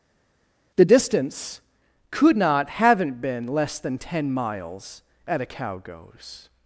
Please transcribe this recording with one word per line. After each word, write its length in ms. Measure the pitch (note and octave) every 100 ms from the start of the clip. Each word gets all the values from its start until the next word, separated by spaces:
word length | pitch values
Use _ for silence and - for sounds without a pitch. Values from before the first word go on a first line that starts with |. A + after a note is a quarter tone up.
| _ _ _ _ _ _ _
The 100 | -
distance 760 | F3+ B3+ - F#3+ C3+ - - - _ _ _ _ _
could 300 | - D4+ A3
not 340 | F3 C#3+ C#3
haven't 500 | - A#3 G#3+ D#3+ B2
been 260 | C3+ B2 A#2+
less 320 | D3 C#3+ -
than 200 | D3 B2+
ten 340 | - E3+ C#3+
miles 720 | C3 A#2 G#2 E2+ F#2+ - - _ _ -
at 140 | D#3+
a 60 |
cow 320 | B2 - A#2 F#2+
goes. 720 | F#2 E2 - - - - - _